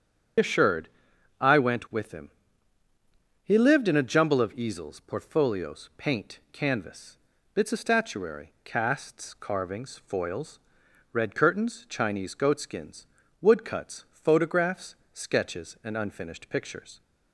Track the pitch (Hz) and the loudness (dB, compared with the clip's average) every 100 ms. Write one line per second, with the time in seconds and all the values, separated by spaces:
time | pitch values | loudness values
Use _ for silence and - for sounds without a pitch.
0 | _ _ _ - - - 120 82 - _ | _ _ _ 0 2 4 4 2 -6 _
1 | _ _ _ _ 131 147 123 120 - 113 | _ _ _ _ 4 4 4 -2 -4 -8
2 | - 82 71 _ _ _ _ _ _ _ | -6 -14 -16 _ _ _ _ _ _ _
3 | _ _ _ _ - 214 247 302 214 151 | _ _ _ _ 2 4 6 6 4 2
4 | 127 160 160 135 107 - 117 87 76 - | 4 2 4 4 2 -2 -6 -6 -12 -16
5 | _ 107 - 160 135 98 78 76 - - | _ -8 -2 0 0 0 -6 -10 -20 -8
6 | 147 120 - - _ - 143 123 85 - | -4 -4 -6 -20 _ -6 -2 -2 -6 -20
7 | - _ _ _ _ - 214 226 - 226 | -20 _ _ _ _ -4 -2 -4 0 0
8 | 165 104 87 73 76 _ - 123 113 139 | 0 -8 -8 -12 -16 _ -6 -2 0 -2
9 | - - - - - 98 90 101 131 - | -8 -18 -18 -14 -6 -4 -4 -8 -10 -18
10 | _ 95 85 101 156 - _ _ _ _ | _ -4 -4 -6 -10 -16 _ _ _ _
11 | _ 117 110 - 151 190 226 - - - | _ -4 -4 2 2 2 -4 -6 -14 -4
12 | 110 101 92 - 139 147 - 92 80 - | -2 -2 -6 -2 0 0 -4 -10 -12 -20
13 | _ _ _ _ 185 233 - 90 71 - | _ _ _ _ 4 4 2 -8 -8 -18
14 | _ _ - 160 165 175 175 185 - - | _ _ 2 4 4 0 -2 -4 -14 -20
15 | _ - - 127 95 90 82 - 113 110 | _ -16 -2 -2 0 -10 -14 -12 -8 -6
16 | 104 - 85 82 - 139 - - - - | -6 -8 -12 -12 -8 -8 -6 -16 -16 -20
17 | _ _ _ | _ _ _